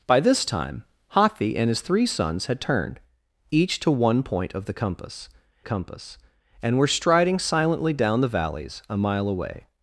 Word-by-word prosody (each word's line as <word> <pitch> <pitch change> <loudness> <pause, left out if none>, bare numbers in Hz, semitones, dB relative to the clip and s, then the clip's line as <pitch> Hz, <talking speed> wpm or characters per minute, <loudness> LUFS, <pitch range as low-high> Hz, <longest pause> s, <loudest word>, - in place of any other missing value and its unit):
By - - +6
this 260 +2 +4
time - - -5 0.3
Hathi 200 - +3
and 115 0 +2
his 115 0 0
three 200 +7 +2
sons 85 - -2
had - - -3
turned, - - -2 0.5
each 165 +5 +2
to 165 - +3
one 120 -2 +3
point 90 -8 -5
of 95 +1 -7
the 105 - -6
compass 100 -4 -7 0.3
compass, - - -8 0.4
and 120 +2 0
were 140 +2 +5
striding 175 +5 +4
silently 160 -1 +1
down 120 -3 +1
the 135 - +3
valleys 80 - -5
a 105 - -5
mile 100 0 0
away. 95 -3 -6
120 Hz, 170 wpm, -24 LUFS, 100-165 Hz, 0.5 s, By